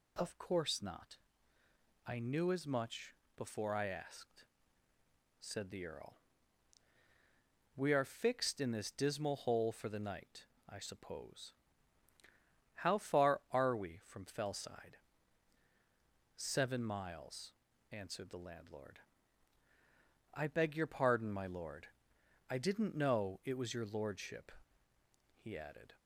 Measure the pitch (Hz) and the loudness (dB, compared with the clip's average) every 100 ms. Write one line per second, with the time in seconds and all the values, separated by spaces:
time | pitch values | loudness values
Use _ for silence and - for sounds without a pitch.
0 | _ - 175 - - 175 151 - 98 82 | _ -4 -4 -4 2 2 4 0 -2 -6
1 | - - _ _ _ _ _ _ _ _ | -12 -20 _ _ _ _ _ _ _ _
2 | - 123 117 147 175 185 147 127 117 - | -6 -4 0 2 2 2 2 0 0 -6
3 | - - _ - 110 - 107 104 104 87 | -12 -18 _ -10 -6 -2 0 2 2 -2
4 | - - - - - _ _ _ _ _ | -8 -16 -18 -20 -20 _ _ _ _ _
5 | _ _ _ _ - 110 95 98 85 73 | _ _ _ _ -6 -4 -4 -6 -6 -8
6 | 71 - _ _ _ _ _ - _ _ | -14 -18 _ _ _ _ _ -20 _ _
7 | _ _ _ _ _ _ _ - 139 143 | _ _ _ _ _ _ _ -2 4 4
8 | 135 - 233 247 - - 131 113 - - | 2 2 0 2 -2 0 0 0 -4 0
9 | 139 143 147 139 - 117 113 - 110 104 | 0 2 -2 0 2 4 4 0 -6 -4
10 | 104 92 - - - _ - 101 - - | -4 -6 -10 -20 -20 _ -16 -12 -10 -12
11 | - 73 - - - _ _ _ _ _ | -8 -10 -10 -14 -18 _ _ _ _ _
12 | _ _ - _ _ _ _ - 165 208 | _ _ -20 _ _ _ _ 0 2 2
13 | - 151 143 - _ 127 131 117 92 85 | 6 8 8 6 _ 4 4 2 -2 -8
14 | - 101 92 - 101 95 - 95 87 - | -14 -14 -10 -4 -2 -4 -8 -12 -16 -20
15 | _ _ _ _ _ _ _ _ _ _ | _ _ _ _ _ _ _ _ _ _
16 | _ _ _ - - - 131 123 117 101 | _ _ _ -8 -2 2 2 2 0 -2
17 | 92 80 67 - - _ _ _ _ 107 | -4 -8 -10 -12 -14 _ _ _ _ -10
18 | 92 - 92 92 87 82 80 73 69 - | -8 -10 -8 -10 -10 -12 -12 -14 -14 -18
19 | - _ _ _ _ _ _ _ _ _ | -20 _ _ _ _ _ _ _ _ _
20 | _ _ _ - 147 165 160 151 151 - | _ _ _ -4 0 2 2 2 -2 4
21 | 127 117 110 98 95 90 82 73 - _ | 6 6 4 -2 -2 -4 -6 -8 -14 _
22 | _ _ _ _ _ 127 147 208 202 151 | _ _ _ _ _ 0 0 2 0 4
23 | 143 117 98 95 - 131 117 120 107 107 | 6 6 4 -2 -4 -2 -2 -2 -2 0
24 | 107 95 - - - - - _ _ _ | 0 -2 -8 -10 -12 -20 -20 _ _ _
25 | _ _ _ _ 113 90 73 55 55 - | _ _ _ _ -10 -8 -8 -12 -20 -20